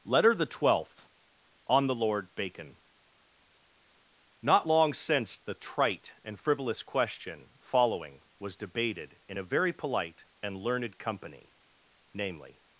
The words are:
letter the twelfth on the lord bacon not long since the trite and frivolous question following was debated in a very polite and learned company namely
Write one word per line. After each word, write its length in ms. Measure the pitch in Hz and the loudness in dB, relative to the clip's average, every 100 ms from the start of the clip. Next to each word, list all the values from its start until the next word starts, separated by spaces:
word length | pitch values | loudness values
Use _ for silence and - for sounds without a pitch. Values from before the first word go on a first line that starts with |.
letter 300 | - 131 214 | 2 4 6
the 140 | 202 160 | 4 -2
twelfth 580 | - 139 95 73 - - _ _ _ _ _ - | 2 4 4 0 -18 -20 _ _ _ _ _ 2
on 220 | 131 135 | 4 4
the 60 | |
lord 340 | 120 110 104 92 - | 0 0 0 -4 -8
bacon 400 | 98 - 76 67 _ _ _ _ _ _ _ _ _ _ _ _ _ _ _ _ | -8 -8 -18 -18 _ _ _ _ _ _ _ _ _ _ _ _ _ _ _ _
not 280 | 120 196 160 | 4 4 6
long 260 | 160 156 | 4 4
since 460 | 135 - 143 113 - | 2 0 0 0 -8
the 160 | - | -10
trite 580 | 98 - - 131 90 - - | -10 -8 0 0 0 -12 -16
and 160 | 113 104 | -12 -6
frivolous 440 | - 135 127 104 | -2 0 0 -4
question 680 | - 135 117 - - 78 67 _ | -2 0 0 -2 -12 -12 -16 _
following 600 | - 127 120 98 76 69 _ _ | 0 2 4 0 -8 -16 _ _
was 180 | 101 90 | -10 -8
debated 600 | 98 117 117 90 73 - - | -6 -2 -2 -4 -12 -18 -10
in 120 | 98 | -10
a 60 | |
very 280 | 92 139 180 | -4 -2 -2
polite 540 | - 143 117 85 - - _ | -4 -4 -2 -4 -10 -20 _
and 140 | 104 95 | -8 -4
learned 400 | 110 123 117 - | -4 -2 -4 -6
company 560 | 120 101 87 78 - _ _ _ _ _ _ | -6 -6 -10 -18 -20 _ _ _ _ _ _
namely 480 | 101 98 80 65 - _ | -8 -8 -8 -16 -20 _